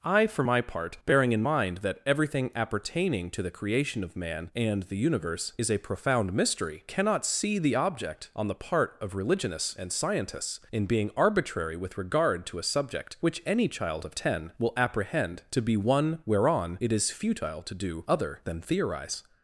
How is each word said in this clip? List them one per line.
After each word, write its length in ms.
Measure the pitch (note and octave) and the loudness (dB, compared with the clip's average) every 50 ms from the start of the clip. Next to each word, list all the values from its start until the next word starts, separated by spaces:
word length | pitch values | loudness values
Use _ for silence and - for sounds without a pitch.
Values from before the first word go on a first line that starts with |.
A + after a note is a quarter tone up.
| - | 0
I, 220 | D#3 F#3+ G#3+ A3 | 4 6 6 4
for 180 | G#3+ - - | 4 2 2
my 200 | C3+ B2 A#2+ B2 | 2 4 4 4
part, 360 | A#2 - - E2+ E2 F2 - - _ | 2 0 -4 -4 -4 -6 -8 -6 _
bearing 280 | - C3+ C#3 C3 B2 | 4 6 6 6 6
in 100 | A#2 G#2+ | 4 4
mind 380 | A2 C#3 D#3 C#3+ G#2+ F#2 F2+ F#2 | 2 2 2 2 0 0 -2 -2
that 240 | G#2 F#2+ F#2 - _ | -2 -2 -4 -2 _
everything 460 | C#3 C#3 D3 D#3 C#3+ - C3+ B2+ B2 _ | 0 2 2 2 0 2 -2 -2 0 _
appertaining 760 | A#2 A#2 - A2 G#2 - - - E3+ F#3 F#3+ C3+ F#2 F2 F2+ | -2 -2 0 -2 -4 -4 -2 -2 0 0 2 0 0 -2 -4
to 120 | - - | -4 -4
the 80 | F2+ F2+ | -4 -4
creation 540 | - - G#2+ G2+ A2 C3 D3 C3+ - A#2 F#2 | -6 -4 -2 0 0 0 0 0 -2 -4 -6
of 120 | F2 - | -4 -6
man 340 | F2+ F2 E2 D#2+ D#2 E2+ E2 _ | -6 -6 -4 -4 -6 -8 -6 _
and 280 | A#2 A#2 A2 G#2 G2+ F#2 | 0 0 2 2 0 -2
the 140 | - G2 G2 | -4 -2 0
universe 560 | A#2+ E3 D#3 G2+ D#2 E2+ E2 - - - - | 2 2 0 0 -2 -4 -4 -4 -6 -8 -4
is 140 | - A#2+ A2 | -4 0 0
a 80 | G#2+ G2 | 0 -2
profound 560 | - - G#2 - - C#3 C3 A#2+ G2+ F#2 F#2 | 0 -4 -6 -2 0 2 2 2 2 2 2
mystery, 500 | B2 G#3+ A#3+ - - F#2 D#2+ D2+ - _ | 0 0 0 0 -2 -4 -6 -6 -10 _
cannot 380 | - - - G3 G#3+ G#3 D3 - | -6 -2 0 0 2 0 0 0
see 340 | - - - - G#3 G#3+ G3+ | -2 -2 0 0 0 0 2
the 180 | D#3+ C#3+ A2 | 2 2 4
object 540 | B2 D#3 F#3+ E3 B2 G#2 D#2+ D2+ - - - _ | 4 2 0 -2 -4 -8 -8 -8 -10 -16 -10 _
on 100 | - G#2+ | -4 -2
the 80 | G2+ F#2 | -2 -2
part 440 | - - - F3+ D#3+ B2 - - - | -4 -4 0 2 2 2 2 -2 -8
of 140 | G#2+ G2 F#2+ | -8 -4 -4
religionists 600 | G2 F#2+ A#2+ F3 G3 - G#2 E2 - - - - | -2 2 2 2 2 0 -4 -4 -4 -6 -6 -4
and 180 | - F#2 F2+ - | -8 -8 -6 -4
scientists 680 | - - F3 G#3 D#3+ G2 - - - - - - - - - - | -2 -2 0 0 0 -2 -4 -6 -8 -8 -8 -10 -12 -12 -4 -2
in 120 | A2 G#2 | -2 2
being 260 | F2+ A#2 A2 G#2 G#2 - | 2 2 2 2 0 2
arbitrary 600 | C3 D#3+ G#3+ G#3+ F#3+ - - - F2+ E2 D#2+ E2 | 4 4 4 4 2 0 0 -4 -2 -2 -2 -2
with 200 | E2+ F#2 F2+ - | -4 -6 -6 -4
regard 480 | - F#2 F#2 - D3+ E3 D3 F#2+ E2+ F2 | -6 -4 0 2 2 2 2 2 0 -4
to 120 | - - F2 | -8 -8 -4
a 40 | - | -4
subject 520 | - - C#3+ C#3 A#2+ - D#2+ - - - - | 0 0 0 -2 0 -6 -8 -8 -8 -6 0
which 220 | - E3 - - - | 0 0 0 0 -4
any 240 | - G3 A#3+ A#3 - | 0 2 2 2 0
child 360 | - - G#2 E2 D#2 D#2+ - | 0 -2 -2 -2 -2 -4 -6
of 100 | D#2+ - | -8 -8
ten 360 | - - D#3+ G#2 E2 D#2 E2 - - | -2 -2 0 0 0 -4 -8 -4 0
will 140 | A2+ A#2 - | 0 0 2
apprehend 680 | B2 B2+ A#2 - A2 G2 - - D#3+ A2 E2+ F2 - - _ | 2 0 2 2 -2 -2 0 0 -2 -2 -2 -6 -12 -12 _
to 100 | - C3 | -2 0
be 160 | A2+ A#2 A2+ | 2 2 2
one 440 | G#2 G2 A#2 C3+ C#3+ D3+ D#3 D#3+ D#3+ - | 2 4 4 4 4 2 0 -2 -4 0
whereon 520 | A2 G#2+ G2 G#2+ D3+ E3+ B2 F2 E2+ F2 - | 2 2 4 4 4 4 2 0 -4 -4 -2
it 100 | A#2+ A2+ | 0 0
is 200 | A2+ G#2 - - | 2 0 0 -2
futile 520 | - - - A3 A3+ - - D#2 D#2 D#2 - | -4 -2 -2 -2 -2 -2 -4 -6 -6 -8 -10
to 120 | - G2 | -10 -8
do 280 | F2+ G2+ F2+ E2 D#2+ - | -6 -4 -4 -4 -6 -2
other 340 | - E3 D#3+ F#2+ D2 C#2+ - _ | -2 0 0 0 -6 -6 -8 _
than 180 | F#2 E2 E2 | -8 -6 -6
theorize. 640 | - - - G3 F3 G#2 E2 C#2+ C#2 - - - - _ _ _ | -4 -4 -2 -2 0 -2 -4 -6 -6 -8 -10 -12 -12 _ _ _